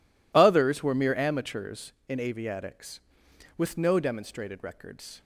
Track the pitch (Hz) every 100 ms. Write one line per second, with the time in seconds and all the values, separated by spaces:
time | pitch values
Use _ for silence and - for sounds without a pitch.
0 | _ _ _ 147 196 170 131 147 147 131
1 | 135 127 147 147 - 110 101 107 - _
2 | - 131 123 113 113 95 98 - - -
3 | _ _ _ _ - - 165 - 170 185
4 | 143 113 104 - 101 95 95 - 90 98
5 | - -